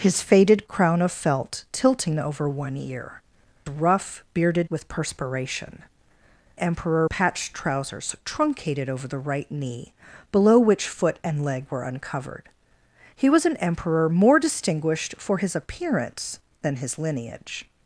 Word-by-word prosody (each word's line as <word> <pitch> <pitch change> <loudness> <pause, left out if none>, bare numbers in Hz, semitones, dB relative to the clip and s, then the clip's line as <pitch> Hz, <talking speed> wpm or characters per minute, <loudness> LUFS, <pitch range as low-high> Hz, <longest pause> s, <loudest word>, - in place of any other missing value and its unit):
His 195 -4 +3
faded 205 +1 +7
crown 170 -2 +3
of 180 - +1
felt 140 -6 -2
tilting 255 -12 +2
over 150 0 -3
one 140 -1 -6
ear, 130 -3 -10 0.5
rough, 170 +7 0
bearded 170 0 +2
with 160 -2 -6
perspiration, 130 -4 -6 0.7
emperor 165 -1 0
patched 175 +3 0
trousers 135 0 -4
truncated 165 - -2
over 130 0 -5
the 140 +1 -7
right 140 +1 -4
knee, 130 -3 -9 0.4
below 215 +3 +8
which 215 -5 +4
foot 170 -3 -1
and 155 -4 -3
leg 135 -1 -4
were 130 -2 -5
uncovered, 130 +2 -9 0.7
he 270 - +3
was 330 +2 +6
an 320 -4 +2
emperor 160 -1 0
more 215 - +7
distinguished 160 - -1
for 200 -2 -1
his 195 -2 -2
appearance 335 - -4 0.2
than 145 -4 -2
his 125 -2 -5
lineage. 145 -8 -7
160 Hz, 135 wpm, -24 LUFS, 140-195 Hz, 0.7 s, below